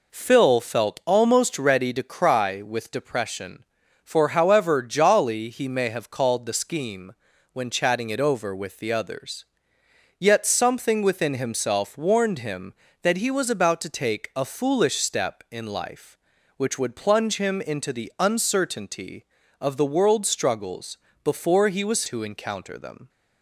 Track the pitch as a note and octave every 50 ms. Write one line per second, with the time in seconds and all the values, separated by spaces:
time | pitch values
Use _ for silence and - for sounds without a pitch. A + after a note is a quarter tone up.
0 | _ _ - - - - B3+ B3 G3+ C#3+ B2 A#2 - - - B2 A2 G#2 - -
1 | _ - F#3+ G#3+ A#3 A#3 B3 B3 B3 - - - C3+ C#3+ C3+ C3 B2+ B2 A#2+ C3
2 | B2+ - - - F3+ D#3+ C3+ A2+ G2+ F#2+ F#2+ G2+ G#2 G#2+ A2 A2+ - - - B2+
3 | _ _ - B2 A2+ - - - G2 F#2 F#2+ - _ _ _ _ _ _ _ _
4 | _ - - D#3+ D3+ C#3+ B2 E3+ E3 F#3 G#3 G#3+ F#3 E3+ D#3 C3+ B2 A#2+ A2 C#3+
5 | D#3 F3+ G#3+ G#3+ D#3 A#2+ A2 A2 A2 A#2 A#2+ - C#3+ C3 B2+ B2+ B2+ A2+ A2 A#2+
6 | G#2 _ - - C3+ B2+ B2 A#2+ A#2+ A#2 A2 - - - E3+ D#3 C3+ A2+ G2+ F#2
7 | F#2 F#2 - _ _ _ _ _ _ _ _ C3 B2+ A#2+ - - D3+ B2+ B2 A#2+
8 | A#2 A2+ G#2+ A2 C#3 D3+ C#3 A2 A2 G2+ F#2+ F#2+ G2 F#2+ - - A2+ A2 A2+ A2+
9 | G#2 E2+ - - - - - - - _ _ _ _ _ _ _ _ _ _ _
10 | _ _ _ _ F3 G3+ G#3 G3 - - - - B3 B3 B3+ A#3+ - - A3 A3
11 | G3+ F#3+ F3+ - F3 D3 C3+ B2 C3 A#2 A2+ - - A2+ G#2 G2+ G2+ - - C#3
12 | D3+ F3+ G#3+ A#3 A#3 A3 F#3+ C3 A2+ A2+ F#2+ F#2 F#2 F#2+ _ _ _ _ _ _
13 | - F3 F3+ F#3 A3 C4 C4 C#4 C4+ A3+ A#3+ F3+ F3+ E3+ E3 E3 - D#3+ - -
14 | C#3+ A#2 G#2+ G#2 - - _ C3 C3+ - - - B3 C4 C#4 B3 F3 C3 - -
15 | - - - A2+ F#2+ E2+ - _ - _ A#2 A#2 A2+ G#2+ G2+ F#2 E2+ - - -
16 | - - _ _ _ _ _ _ _ _ _ _ C3+ C3+ - - C3 A#2+ A#2 -
17 | - G3+ G#3 A3+ A3+ A3 G3+ - G3+ G3 F#3+ G3 - D3+ D3+ D3 - D3+ C3 A#2
18 | A#2 - _ - F3+ G3+ A3+ A3+ - - - F#3+ F3 - - A#2 G2+ - - -
19 | F#2+ F2+ E2+ G2 _ _ _ _ _ _ _ _ - C#3+ C#3 B2+ D3 C#3 C#3+ E3+
20 | G3 G#3+ G#3+ A3+ G3 - - - - C3+ A2+ G#2+ G2+ F#2 F2+ - - - - _
21 | _ _ _ _ _ D3 C#3 - - E3+ F3 G3 G#3 G#3 F3 G3+ G3+ G#3 A#3 A3
22 | - - - A#2 G#2+ G#2 G#2 - - A2 G2+ F#2+ - - - B1+ C2+ B1+ - -
23 | B2 _ _ _ _ _ _ _